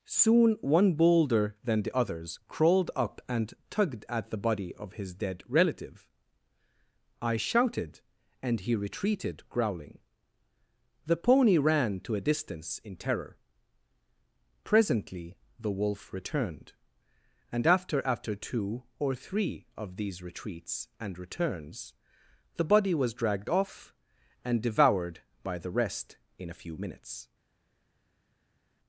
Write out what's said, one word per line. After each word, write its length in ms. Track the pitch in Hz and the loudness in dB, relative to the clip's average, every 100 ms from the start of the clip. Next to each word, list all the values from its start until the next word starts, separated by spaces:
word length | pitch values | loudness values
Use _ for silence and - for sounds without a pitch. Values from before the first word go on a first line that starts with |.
Soon 520 | - - 220 233 226 214 | -4 2 4 6 6 4
one 340 | 135 160 202 | 2 4 4
bolder 640 | 151 165 170 143 113 107 - | 6 6 6 4 2 2 -2
than 200 | - 110 | -2 0
the 120 | 104 | 0
others 440 | 127 117 82 82 - _ | -2 -2 -4 -8 -14 _
crawled 440 | - 160 185 170 | 2 4 4 0
up 260 | - 113 - - | -2 -4 -4 -4
and 260 | 120 110 - _ | -2 -2 -6 _
tugged 360 | - 185 117 - | -2 -2 -2 -6
at 220 | 117 - | -6 -4
the 60 | 107 | -2
body 360 | 113 104 92 | -2 -2 -4
of 180 | - 101 | -8 -12
his 200 | - 95 | -8 -10
dead 300 | 90 98 90 - | -6 -6 -6 -2
relative. 640 | 139 185 - 71 95 _ _ _ _ _ _ _ _ _ _ _ _ | 2 2 -2 -12 -14 _ _ _ _ _ _ _ _ _ _ _ _
I 160 | 117 113 | -4 -2
shouted 640 | - 233 254 - 80 - _ _ _ _ | 0 2 2 -2 -6 -12 _ _ _ _
and 200 | 131 117 | -2 -2
he 140 | 95 | 0
retreated 720 | 113 101 - 202 214 98 80 _ | -2 -2 -2 -2 -2 -4 -8 _
growling. 500 | 120 110 90 73 - _ _ _ _ _ _ _ _ _ _ | -2 -2 -4 -10 -18 _ _ _ _ _ _ _ _ _ _
The 120 | 147 165 | -2 0
pony 400 | - 269 240 170 | 4 6 6 6
ran 420 | 143 156 117 95 | 4 2 2 -2
to 140 | - | -2
a 60 | 104 | 0
distance 580 | 120 151 - 80 78 - | 0 0 -4 -10 -10 -12
in 160 | 107 | -10
terror. 420 | 92 135 107 76 - _ _ _ _ _ _ _ _ _ _ _ _ | -8 -4 -4 -6 -14 _ _ _ _ _ _ _ _ _ _ _ _
Presently 720 | - 214 214 120 - 92 85 - _ - | 2 4 4 0 -2 -10 -10 -16 _ -6
the 120 | 110 | -4
wolf 420 | 98 104 104 - | 0 0 -2 -8
returned, 600 | 95 - 151 104 78 - _ _ _ _ _ _ _ _ | -10 -4 -2 -2 -6 -16 _ _ _ _ _ _ _ _
and 160 | 120 135 | -2 2
after 380 | 180 - 139 | 2 0 -2
after 300 | 127 120 - | -2 -4 -4
two 480 | 101 - 120 101 120 - _ | -8 -4 -4 -2 -6 -10 _
or 160 | 139 | -4
three 540 | 131 - 202 180 82 _ - | -4 -4 -2 -2 -4 _ -10
of 200 | 101 92 | -10 -4
these 260 | 104 87 | -6 -4
retreats 640 | 90 - 113 82 - - - _ | -10 -10 -10 -10 -10 -10 -10 _
and 180 | 107 90 | -8 -8
returns, 760 | 90 - 170 90 76 - - _ _ _ _ _ _ | -10 -4 -2 -2 -8 -14 -16 _ _ _ _ _ _
the 100 | - | -6
body 280 | 156 208 196 | 4 4 4
was 180 | 160 123 | 0 0
dragged 360 | 110 110 101 104 | 0 0 0 0
off 440 | 175 196 - - _ _ _ _ _ | 0 0 -8 -20 _ _ _ _ _
and 180 | 127 117 | -2 0
devoured 600 | 117 113 139 101 87 87 _ _ | 0 6 6 4 -2 -8 _ _
by 140 | - 90 | -6 -4
the 140 | 90 | -2
rest 460 | 104 107 - - - _ - | -2 -2 -4 -12 -20 _ -12
in 100 | 85 | -12
a 60 | |
few 220 | 82 82 80 | -10 -10 -8
minutes. 520 | 95 - - - - _ _ _ _ _ _ _ _ _ _ _ _ _ _ _ | -8 -8 -14 -14 -14 _ _ _ _ _ _ _ _ _ _ _ _ _ _ _